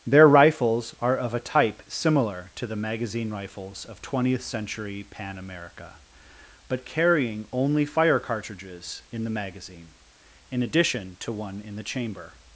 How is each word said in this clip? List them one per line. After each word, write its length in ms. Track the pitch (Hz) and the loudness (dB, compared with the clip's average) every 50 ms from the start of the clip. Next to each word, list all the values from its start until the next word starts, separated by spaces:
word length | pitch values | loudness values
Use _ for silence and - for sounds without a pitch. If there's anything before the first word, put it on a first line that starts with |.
| _ | _
Their 200 | 127 131 147 156 | 6 8 10 10
rifles 680 | 147 139 143 143 160 156 - 127 117 113 120 113 - - - | 12 12 10 10 8 6 2 0 0 0 0 -4 -6 -8 -2
are 160 | 120 123 131 | 0 0 0
of 200 | 127 127 113 110 | 0 -2 -4 -4
a 40 | 120 | -4
type 440 | - - - 156 127 110 104 - - | -6 0 2 2 2 2 0 -8 -16
similar 640 | - - - - 160 156 147 120 104 95 90 90 95 _ | -12 -12 -2 0 2 4 4 2 0 -4 -8 -12 -14 _
to 100 | - 127 | -8 -8
the 100 | 104 110 | -6 -4
magazine 540 | 104 107 107 113 113 120 107 107 110 113 110 | -6 -4 -4 -4 -4 -6 -4 -4 -4 -4 -4
rifles 560 | 107 101 98 95 - 104 95 98 95 - - | -6 -8 -10 -10 -10 -12 -12 -12 -12 -14 -16
of 160 | - 107 - | -16 -16 -16
twentieth 400 | - - - 131 123 127 127 123 | -10 -4 -2 0 2 2 0 0
century 640 | - - - 110 107 104 - 107 107 101 98 101 98 - | -2 -6 -6 -6 -6 -6 -6 -8 -8 -8 -8 -10 -10 -12
Pan 280 | - - 101 98 98 | -12 -12 -10 -10 -10
America, 600 | 95 95 92 92 87 85 85 - - 87 85 - - - _ - - - - - - - - - - - | -10 -12 -12 -12 -12 -14 -14 -16 -16 -18 -18 -18 -20 -20 _ -20 -20 -20 -20 -20 -20 -20 -20 -20 -20 -6
but 180 | - 131 127 - | -6 -6 -6 -6
carrying 600 | - - 156 165 175 175 156 131 117 107 107 107 - - | -6 -2 2 4 4 4 4 2 -2 -4 -8 -10 -6 -2
only 320 | 127 135 143 147 151 147 | 0 0 2 2 2 0
fire 340 | 147 - 160 160 165 143 120 | 0 2 2 4 4 4 2
cartridges 840 | - - 117 107 101 - 104 87 98 95 90 90 - - - - - _ | 0 -2 -6 -6 -6 -10 -12 -12 -12 -12 -12 -12 -12 -12 -14 -14 -14 _
in 140 | - 113 110 | -6 -4 -4
the 40 | 113 | -2
magazine, 600 | 110 110 101 95 87 95 - - 92 82 82 80 - _ - - _ _ - - - - - - | -2 -4 -4 -6 -10 -12 -16 -16 -16 -18 -18 -20 -20 _ -20 -20 _ _ -20 -20 -20 -20 -14 -6
in 140 | 131 123 123 | -2 -2 -2
addition 540 | 113 104 165 170 - - 113 95 92 92 - | 2 2 2 2 2 0 -4 -8 -10 -12 -10
to 120 | - - | -8 -6
one 300 | 113 104 107 98 95 101 | -6 -6 -6 -8 -8 -10
in 140 | 104 107 101 | -10 -10 -10
the 80 | 104 107 | -10 -10
chamber. 500 | - - 127 123 113 101 95 85 85 - - - - - | -8 -6 -6 -6 -6 -6 -10 -12 -16 -20 -20 -20 -20 -20